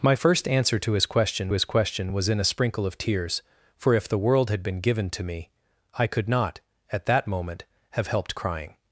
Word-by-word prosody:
My 135 0 +7
first 165 +5 +3
answer 125 -4 +3
to 110 -1 -1
his 100 - +5
question 100 -3 0
his 100 -2 +3
question 95 -3 0
was 100 0 0
in 110 -2 +1
a - - -1
sprinkle 110 +2 +1
of 95 -1 -4
tears, 90 -6 -1 0.3
for 125 - +3
if 110 -4 +1
the 110 - 0
world 125 +3 +3
had 105 -4 -2
been 95 -1 -4
given 110 -1 0
to 105 - -5
me, 85 -1 -8 0.4
I - - +1
could 110 -2 -2
not, 120 -6 0 0.3
at - - -5
that - - +3
moment, 90 -3 -5 0.3
have - - -3
helped - - -2
crying. - - -6
105 Hz, 215 wpm, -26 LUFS, 95-115 Hz, 0.4 s, My